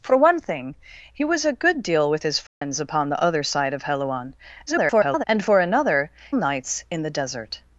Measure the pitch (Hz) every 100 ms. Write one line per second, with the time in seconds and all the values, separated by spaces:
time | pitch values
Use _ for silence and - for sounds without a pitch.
0 | - 262 311 349 - 147 131 - - -
1 | - - 294 339 302 254 349 320 202 160
2 | 147 151 160 147 - _ 143 135 147 156
3 | 143 143 175 160 139 147 139 135 - 139
4 | 139 131 127 - - - - 320 160 220
5 | 202 294 226 220 196 202 175 240 269 143
6 | 147 - - 269 147 139 - - - 170
7 | 156 151 135 123 110 - _